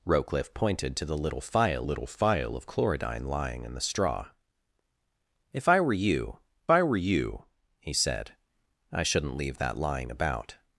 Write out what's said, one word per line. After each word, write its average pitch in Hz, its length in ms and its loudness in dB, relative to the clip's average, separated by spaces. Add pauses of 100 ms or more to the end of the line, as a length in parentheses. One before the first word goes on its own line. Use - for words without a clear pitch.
Rowcliffe 71 480 2
pointed 85 420 0
to - 100 -4
the 78 120 -2
little 73 240 -2
phial 78 460 2
little 64 260 -4
phial 78 500 0
of - 120 -10
chlorodyne 65 580 -2
lying 67 380 -4
in 58 100 -10
the 60 80 -8
straw. 67 460 -2 (1200)
"If - 160 -2
I 185 140 6
were 139 140 2
you 78 440 0 (300)
I 175 140 6
were 127 140 2
you," 71 460 0 (340)
he - 120 -8
said, 58 400 -2 (600)
"I 85 100 -2
shouldn't 73 340 0
leave 69 220 -4
that 60 180 -2
lying 67 320 -2
about." 60 500 -4 (200)